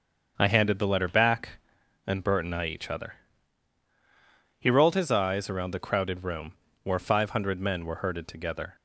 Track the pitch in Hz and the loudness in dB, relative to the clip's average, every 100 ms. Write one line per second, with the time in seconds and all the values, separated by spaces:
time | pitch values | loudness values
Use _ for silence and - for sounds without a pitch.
0 | _ _ _ - 98 110 104 101 101 95 | _ _ _ 0 4 4 4 2 0 0
1 | 90 110 117 117 - - _ _ _ _ | 2 4 4 2 -4 -16 _ _ _ _
2 | - 98 98 98 85 87 82 80 - 80 | -4 -2 0 0 -2 -4 -4 -8 -8 -8
3 | - - _ _ _ _ _ _ _ _ | -8 -16 _ _ _ _ _ _ _ _
4 | _ _ _ _ _ _ 127 127 160 190 | _ _ _ _ _ _ 4 6 6 4
5 | 170 110 95 98 101 95 90 92 - 101 | 0 2 2 -2 -2 -4 -4 -4 -2 -2
6 | 95 90 90 82 76 - _ _ 98 92 | 0 -4 -6 -6 -8 -16 _ _ -2 -2
7 | - 107 107 113 98 92 98 90 82 82 | 2 2 2 -2 -2 -2 -2 -4 -6 -6
8 | 95 85 80 80 82 80 85 - | -4 -6 -10 -8 -8 -6 -10 -12